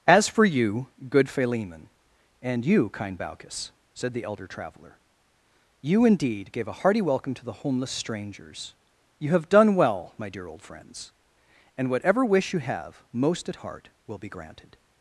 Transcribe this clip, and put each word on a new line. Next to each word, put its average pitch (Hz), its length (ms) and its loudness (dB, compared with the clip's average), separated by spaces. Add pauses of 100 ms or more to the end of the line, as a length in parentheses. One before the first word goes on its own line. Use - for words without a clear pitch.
"As 196 200 8
for - 160 2
you, 127 460 0 (200)
good 135 200 4
Philemon, 113 600 -4 (520)
and 123 240 -4
you, 156 240 2
kind 95 300 -10
Baucis," - 560 -12 (200)
said 127 200 -8
the 117 100 -6
elder 98 240 -10
traveler, - 500 -16 (840)
"you, 202 240 4
indeed, 127 480 2
gave 107 160 -6
a - 180 0
hearty 202 140 4
welcome 135 320 -2
to - 100 -12
the 120 240 -8
homeless 127 240 -2
strangers. 101 840 -10 (420)
You 147 140 -4
have 165 180 2
done 208 260 8
well, 117 440 0
my 107 100 -8
dear 92 160 -12
old 80 160 -14
friends, - 520 -18 (680)
and 127 100 0
whatever 180 340 2
wish 190 300 2
you 185 60 -2
have 92 520 -8
most 147 380 -2
at - 140 -12
heart 78 260 -14 (160)
will 104 140 -12
be 104 100 -14
granted." - 480 -16 (240)